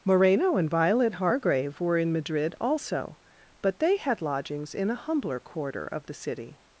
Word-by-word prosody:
Moreno 190 - +5
and 160 -3 +2
Violet 205 +9 +3
Hargrave 160 - +1
were 175 -1 +2
in 165 0 +1
Madrid 155 0 -1
also, 295 +5 -2 0.4
but 195 -1 +1
they 355 +6 +3
had 265 - -1
lodgings 145 0 -4
in 195 +1 -1
a 235 - 0
humbler 275 - -3
quarter 140 - -7
of - - -8
the - - -9
city. - - -9
175 Hz, 170 wpm, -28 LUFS, 150-235 Hz, 0.4 s, Moreno